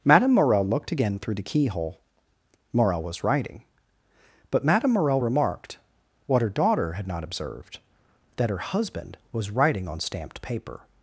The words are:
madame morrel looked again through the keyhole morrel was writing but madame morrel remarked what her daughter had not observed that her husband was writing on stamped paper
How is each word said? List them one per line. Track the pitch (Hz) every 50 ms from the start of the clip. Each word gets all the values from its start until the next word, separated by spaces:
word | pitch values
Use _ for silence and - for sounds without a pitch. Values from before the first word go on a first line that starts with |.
| _
madame | 143 147 180 240 269 262
morrel | 214 156 131 107 101 98
looked | 95 110 - - -
again | 180 143 120 104 101 98
through | - - 107
the | 101 92
keyhole | - - 151 143 117 87 90 82 80 82 _ _ _ _ _ _ _ _ _ _ _ _ _ _ _ -
morrel | 120 117 101 90 82 80
was | 85 90 - -
writing | 104 127 147 120 - - 113 _ _ _ _ _ _ _ _ _ _ _ _ _ _ _ _ _ _
but | - 120 -
madame | 147 175 226 277 262 240
morrel | 208 165 143 135 135
remarked | 123 117 123 147 139 98 80 - - - - - _ _ _ _ _ _ _ _ _
what | - 135 123
her | 117 104
daughter | 95 - 165 214 226 170 95 82 82
had | 92 92
not | 92 87 82 82
observed | 87 - - 78 67 53 58 - - - - _ _ _ _ _ _ _ _ _ _ _
that | - 123 110
her | 101 87
husband | - - - 202 226 - - 87 - - - _ _ _ -
was | 113 104 101
writing | 101 123 139 160 127 98 92 85
on | 78 95
stamped | - - - 87 78 - - -
paper | - - 120 110 - - 58 - - _ _ _